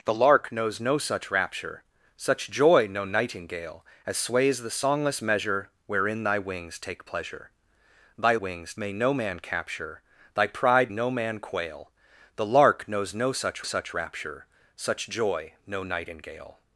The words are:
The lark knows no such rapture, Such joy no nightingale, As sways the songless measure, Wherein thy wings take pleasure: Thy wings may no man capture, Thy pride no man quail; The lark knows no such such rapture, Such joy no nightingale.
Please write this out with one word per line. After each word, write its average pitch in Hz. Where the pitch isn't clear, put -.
The 113
lark 127
knows 113
no 127
such -
rapture, 87
Such -
joy 127
no 98
nightingale, 90
As 98
sways 123
the 113
songless 143
measure, 104
Wherein 107
thy 104
wings 92
take -
pleasure: -
Thy 117
wings 90
may 101
no 120
man 101
capture, -
Thy 104
pride 127
no 117
man 113
quail; 82
The 110
lark 123
knows 101
no 123
such -
such -
rapture, 78
Such -
joy 95
no 98
nightingale. 85